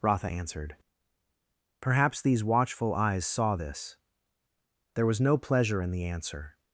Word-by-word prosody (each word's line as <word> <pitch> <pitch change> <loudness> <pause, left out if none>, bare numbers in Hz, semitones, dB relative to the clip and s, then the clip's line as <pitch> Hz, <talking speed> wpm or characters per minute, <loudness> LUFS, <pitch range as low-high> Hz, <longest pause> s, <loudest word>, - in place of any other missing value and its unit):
Rotha 105 -2 +1
answered. 80 -4 -7 1.1
Perhaps 140 +3 +3
these 125 -6 +2
watchful 115 -1 +1
eyes 100 -3 0
saw 110 -3 +1
this 75 -6 -8 1.0
there 115 0 +1
was 115 +1 +1
no 140 +3 +5
pleasure 125 -8 +1
in 90 - -4
the 90 -1 -4
answer. 80 -4 -7
105 Hz, 135 wpm, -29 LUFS, 85-120 Hz, 1.1 s, no